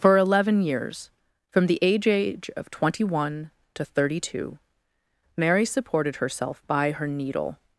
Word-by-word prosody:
For 195 -1 +8
eleven 200 +2 +4
years, 135 -8 -5 0.4
from 185 -1 +4
the 175 - +2
age 205 +4 +3
age 200 -2 +1
of - - -10
twenty 225 - 0
one 155 -4 -3 0.2
to 150 - -5
thirty 145 +4 0
two, 175 - -6 0.8
Mary 175 +6 +3
supported 160 - -1
herself 125 0 -5
by 145 +1 +1
her 150 -1 -5
needle. 140 -1 -5
165 Hz, 145 wpm, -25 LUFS, 145-200 Hz, 0.8 s, For